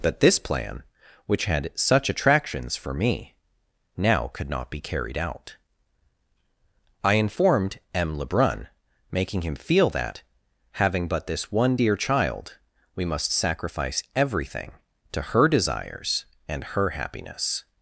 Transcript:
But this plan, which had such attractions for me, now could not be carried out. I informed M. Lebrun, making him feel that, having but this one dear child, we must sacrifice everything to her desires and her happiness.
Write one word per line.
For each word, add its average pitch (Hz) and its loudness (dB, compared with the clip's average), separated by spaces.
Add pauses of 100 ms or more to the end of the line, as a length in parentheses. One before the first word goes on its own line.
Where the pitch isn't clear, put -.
But - 0
this 180 6
plan, 58 -6 (420)
which 104 0
had 76 0
such - 2
attractions - 0
for - -8
me, - -2 (600)
now 92 2
could 71 -8
not 65 -6
be 73 -8
carried 64 -6
out. - -8 (1500)
I 101 6
informed 107 2 (140)
M. 80 0
Lebrun, 71 2 (440)
making 92 -2
him 80 -2
feel 170 4
that, 58 -4 (500)
having 92 0
but 82 -2
this - -6
one 123 2
dear 113 4
child, 101 -2 (380)
we 90 -2
must 80 -2
sacrifice 80 -2 (140)
everything 92 -2 (400)
to - -2
her 131 4
desires 55 -2 (220)
and 76 -6
her 98 0
happiness. - -8 (180)